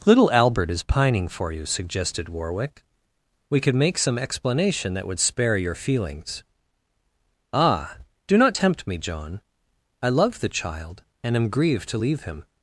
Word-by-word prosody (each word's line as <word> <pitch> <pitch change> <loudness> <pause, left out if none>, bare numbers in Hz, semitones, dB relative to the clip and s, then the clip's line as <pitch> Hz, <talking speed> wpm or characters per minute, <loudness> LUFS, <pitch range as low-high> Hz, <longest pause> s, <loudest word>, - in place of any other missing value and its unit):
"Little 220 +1 +8
Albert 120 -8 +4
is 85 - -3
pining 125 -10 +1
for 85 -1 -6
you," 80 -1 -9
suggested 90 -2 -3
Warwick. 85 - -7 0.7
"We 140 -2 +3
could 140 -1 +2
make 150 +8 +2
some 130 -3 +2
explanation 130 - -1
that 95 - -6
would 95 -2 -7
spare 115 -1 +3
your 90 -2 -3
feelings." 90 - -4 1.1
"Ah, - - +2 0.3
do 200 - +6
not 265 +2 +6
tempt 190 -4 +1
me, 95 -3 -5
John! 80 +3 -8 0.6
I 125 - +1
love 210 - +2
the - - -2
child, 80 +3 -7 0.2
and 120 0 -1
am 115 -1 +1
grieved 135 - 0
to 115 - -3
leave 130 +7 -2
him. 80 -3 -11
115 Hz, 160 wpm, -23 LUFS, 85-135 Hz, 1.1 s, Little